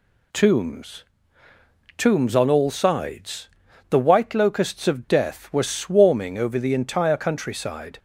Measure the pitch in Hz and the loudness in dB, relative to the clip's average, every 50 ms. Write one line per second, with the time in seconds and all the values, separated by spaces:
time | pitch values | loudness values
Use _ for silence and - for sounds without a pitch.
0 | _ _ _ _ _ _ - - 208 214 180 117 87 82 73 - - - - - | _ _ _ _ _ _ 0 2 4 4 4 2 0 -4 -8 -12 -16 -18 -20 -20
1 | _ _ _ _ _ _ _ _ _ - _ _ _ _ _ _ _ _ _ - | _ _ _ _ _ _ _ _ _ -20 _ _ _ _ _ _ _ _ _ 0
2 | - 240 220 156 131 110 107 127 127 135 147 147 139 139 - - - 185 170 113 | 2 2 2 2 0 2 2 2 4 4 2 2 0 -2 -2 0 0 0 0 0
3 | 76 73 - - - - - - - _ _ _ _ _ _ _ _ _ - 139 | -4 -6 -10 -12 -14 -14 -14 -14 -16 _ _ _ _ _ _ _ _ _ 0 2
4 | 127 151 180 220 233 _ - 220 214 202 202 - 185 - - - - 185 151 127 | 4 4 4 4 2 _ -2 0 0 0 0 -2 -4 -4 -6 -4 -2 -2 -2 -2
5 | 117 _ 170 147 107 78 - - - - - 143 131 - - - - - 180 208 | -2 _ 0 0 0 -2 -8 -14 -16 -4 -2 -2 -2 -2 -6 -10 -8 0 4 6
6 | 202 185 147 107 95 90 90 104 120 120 117 127 123 131 135 127 127 131 - 185 | 6 6 4 0 -4 -6 -4 -4 -4 -2 -2 -4 -2 -2 -2 -2 -4 -4 -4 -2
7 | 170 160 151 - - 170 156 147 - 127 104 - - - 80 78 78 80 - - | 0 0 -2 -2 -2 -6 -6 -6 -8 -10 -10 -10 -10 -10 -10 -10 -14 -16 -18 -20